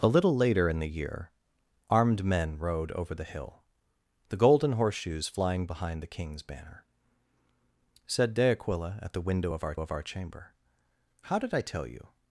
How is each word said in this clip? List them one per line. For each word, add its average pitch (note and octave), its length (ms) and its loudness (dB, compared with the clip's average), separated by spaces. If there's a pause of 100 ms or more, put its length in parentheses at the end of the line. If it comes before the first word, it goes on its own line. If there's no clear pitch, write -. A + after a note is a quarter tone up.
'A A2+ 40 4
little E3 280 6
later A2+ 320 4
in D#2+ 120 0
the D#2 100 -2
year, D#2 400 -6 (580)
armed A2 380 4
men E2+ 320 0
rode D#2+ 360 -2
over E2+ 200 -6
the D#2 100 -8
hill, - 380 -12 (680)
the - 60 -4
Golden C#3 360 6
Horseshoes G2+ 560 -2
flying F2+ 400 0
behind E2 340 -6
the D#2 60 -12
King's D#2 340 -10
banner. - 440 -16 (1200)
Said A#2+ 260 0
De B2 180 4
Aquila, F#2 520 -2
at F2 100 -10
the F2+ 80 -4
window F2+ 320 0
of D#2+ 100 -4
our D#2+ 180 -6
of D#2+ 100 -6
our D2+ 140 -4
chamber: E2+ 500 -12 (680)
"How G3+ 160 -2
did A#3 160 -4
I C3+ 60 0
tell D2 260 -6
you? A#1 220 -16 (220)